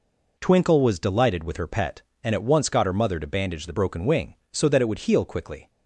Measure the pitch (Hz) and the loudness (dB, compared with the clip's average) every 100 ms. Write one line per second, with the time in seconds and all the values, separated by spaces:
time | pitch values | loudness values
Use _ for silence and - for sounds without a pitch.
0 | _ _ _ _ - 185 175 156 127 92 | _ _ _ _ 4 4 6 4 4 2
1 | 104 101 127 87 82 - 82 - 82 - | -2 2 0 0 -6 -8 -4 -2 -4 -6
2 | _ _ 117 101 107 156 - 127 98 95 | _ _ -4 -4 2 0 2 0 0 0
3 | 113 85 76 98 95 82 80 80 95 85 | 0 -2 -4 -4 -4 -6 -6 -2 -2 -2
4 | 104 151 65 - _ - 151 139 117 104 | -2 -2 -4 -16 _ -2 2 2 2 -2
5 | - 185 95 - - 71 - _ | 0 0 0 -6 -8 -16 -16 _